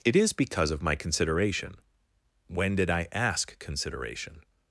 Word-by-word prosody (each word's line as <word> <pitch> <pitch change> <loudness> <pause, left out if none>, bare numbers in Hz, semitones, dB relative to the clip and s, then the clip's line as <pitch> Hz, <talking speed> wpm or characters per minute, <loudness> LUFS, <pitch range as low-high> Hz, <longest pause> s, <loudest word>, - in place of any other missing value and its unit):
"It 120 - +4
is 210 +2 +6
because 115 - +1
of 75 -3 -4
my - - +2
consideration" 85 +4 0 0.7
"When 95 +3 0
did 95 -2 +2
I 85 0 +1
ask - - 0
consideration?" 70 -2 -6
90 Hz, 140 wpm, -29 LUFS, 80-100 Hz, 0.7 s, is